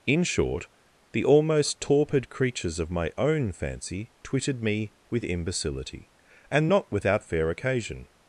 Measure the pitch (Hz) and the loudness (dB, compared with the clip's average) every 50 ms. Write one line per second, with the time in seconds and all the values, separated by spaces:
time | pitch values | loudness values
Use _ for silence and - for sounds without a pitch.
0 | _ - 135 165 180 - - - 73 64 65 - - - _ _ _ _ _ _ | _ 2 2 2 2 0 2 0 0 0 -2 -6 -8 -12 _ _ _ _ _ _
1 | _ _ - 113 - - 143 151 156 160 156 151 143 - - _ - - 143 143 | _ _ -4 0 4 6 6 6 6 4 2 2 0 0 -4 _ 0 2 4 4
2 | 151 - - 139 120 _ - - 131 127 - - - 87 80 87 80 78 90 85 | 4 2 2 0 0 _ -2 -2 -2 -2 -2 -4 -6 -4 -2 -2 -4 -2 -2 -2
3 | 85 80 - - 113 147 160 156 131 104 87 - 85 69 65 62 - - - 95 | -2 -2 -2 0 0 0 2 0 -2 -4 -4 -4 -6 -6 -6 -8 -10 -8 -8 -8
4 | 110 - _ _ - - - 135 - - 135 120 110 110 107 107 110 101 _ _ | -8 -10 _ _ -8 -4 -4 -2 -2 -2 -4 -2 -2 0 0 0 -4 -6 _ _
5 | _ _ 120 117 - - 90 87 85 92 90 - - 80 69 65 67 - - 64 | _ _ -4 -4 -2 -2 -2 -2 -2 -4 -4 -2 -4 -4 -4 -4 -8 -10 -12 -16
6 | - _ _ _ _ _ - - - _ - 147 156 160 196 202 - _ 101 101 | -18 _ _ _ _ _ -20 -20 -10 _ 0 0 2 4 2 2 2 _ -4 0
7 | - 101 98 107 - - 90 80 80 80 87 - - 127 131 123 107 - 71 64 | 2 2 2 2 0 -2 -2 0 0 0 -2 -2 -4 -2 -2 -2 -4 -6 -12 -12
8 | 62 - _ _ _ | -14 -20 _ _ _